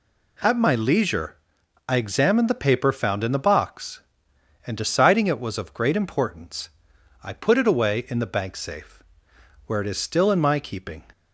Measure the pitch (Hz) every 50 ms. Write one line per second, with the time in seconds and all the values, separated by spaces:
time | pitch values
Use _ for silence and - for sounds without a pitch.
0 | _ _ _ _ _ _ _ - - 220 240 240 226 170 131 113 110 120 156 220
1 | 220 - - 85 78 - - _ _ _ _ _ _ _ _ _ _ - 131 127
2 | 113 101 - - 135 165 214 233 233 226 233 - - 139 127 - - 139 139 -
3 | - 104 98 101 110 117 135 139 135 202 202 151 95 - _ - - - - -
4 | _ _ _ _ _ _ _ _ _ _ _ _ _ - 113 101 - - - -
5 | 131 156 196 226 214 190 143 123 131 113 110 - 95 - _ - 117 131 160 214
6 | 202 175 - - 127 110 - 82 85 - - - - - _ _ _ _ _ _
7 | _ _ _ _ - 95 95 _ - - 240 269 240 226 165 120 113 104 104 117
8 | 120 - 127 120 120 98 - 104 95 95 - - - - 78 71 - - - -
9 | _ _ _ _ _ _ _ - - _ _ - - - 117 104 101 104 95 -
10 | - - - 160 185 208 202 175 151 143 147 147 - - - 92 - - 80 78
11 | - - _ _ _ _